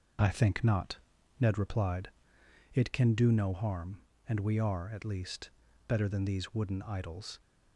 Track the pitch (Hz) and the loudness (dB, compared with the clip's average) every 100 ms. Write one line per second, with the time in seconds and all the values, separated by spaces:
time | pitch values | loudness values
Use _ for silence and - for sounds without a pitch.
0 | _ - 104 - 110 - 117 98 - - | _ 0 2 4 2 4 2 2 -2 -12
1 | _ _ _ _ 117 104 98 - 98 90 | _ _ _ _ 2 2 -2 0 0 -2
2 | - _ _ _ - - _ - 120 - | -8 _ _ _ -20 -20 _ -2 0 4
3 | 120 110 120 110 98 90 110 90 87 104 | 4 6 4 4 2 -2 -2 -4 -8 -12
4 | _ _ - 107 101 107 110 90 92 107 | _ _ -4 -2 0 0 0 -2 -6 -8
5 | 110 95 90 - - _ _ _ - 113 | -6 -6 -6 -10 -14 _ _ _ -2 0
6 | 104 101 98 95 - 110 101 95 117 98 | 2 0 0 -2 -2 -4 -2 -4 -4 -6
7 | 85 85 - - _ _ _ | -6 -10 -12 -16 _ _ _